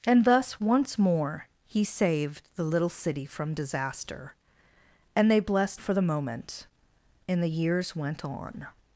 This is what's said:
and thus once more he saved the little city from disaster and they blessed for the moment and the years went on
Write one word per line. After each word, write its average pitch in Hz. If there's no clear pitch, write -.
and 240
thus 254
once 247
more 165
he 208
saved 156
the 175
little 165
city 143
from 151
disaster 135
and 214
they 214
blessed 196
for -
the 190
moment 147
and 180
the 170
years 165
went 151
on -